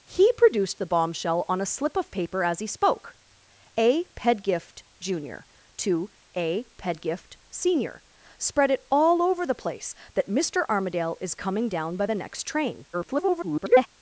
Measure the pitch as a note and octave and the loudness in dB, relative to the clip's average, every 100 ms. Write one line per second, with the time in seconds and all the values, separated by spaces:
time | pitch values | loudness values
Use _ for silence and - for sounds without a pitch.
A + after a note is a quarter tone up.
0 | _ - G#4 - A#4 A3+ F#3+ - F3 E3+ | _ 4 4 8 6 6 -2 -4 0 2
1 | E3 E3 E3+ E3 - F#3 G3 - D4 F#4+ | 0 -2 -2 0 0 -2 -2 -2 -2 -2
2 | - G3 E3+ F#3+ F3 F3 G#3+ - G4+ - | -4 -6 -4 -2 -2 -2 -6 0 0 0
3 | - - _ _ _ _ - - A3+ D4+ | -8 -20 _ _ _ _ -8 2 2 2
4 | F4 - A#3 A3 G3 E3+ - - _ _ | -4 -2 0 0 0 -4 -6 -20 _ _
5 | F3+ F3 C#3+ F2+ - _ _ - G#3 E3+ | -6 -6 -6 -14 -18 _ _ -6 -2 -2
6 | F#3+ _ _ F3+ E3 F#3 C4 - F3+ E3 | -2 _ _ -4 -2 -4 -6 -10 -6 -4
7 | D#3+ E3 - - _ - F4 E4+ E3 - | -4 -6 -10 -20 _ -2 0 0 -2 -8
8 | _ _ - - - - C#4 C4+ - C#4+ | _ _ -20 -8 -2 2 2 2 2 4
9 | D#4+ F4 F4+ F4+ E4+ B3 F3 B2 - - | 4 4 2 0 -2 -2 -4 -6 -12 -14
10 | - - F#3+ G#3+ E4 F#4 - G3+ F#3 E3+ | -6 -4 0 0 0 -2 0 -2 0 -2
11 | E3 E3+ F3+ - F#3+ G3 A#3 F3 D#3+ F3+ | -4 -4 -8 -6 -4 -2 -2 -2 -4 -2
12 | G3+ G#3+ B2+ - - G#4 F#4+ - - - | -2 -2 -6 -10 -6 -2 -4 -6 -8 -8
13 | - C#4 F#4+ E4+ E4+ D4+ - B4 - _ | -2 0 0 -2 -2 -4 4 4 4 _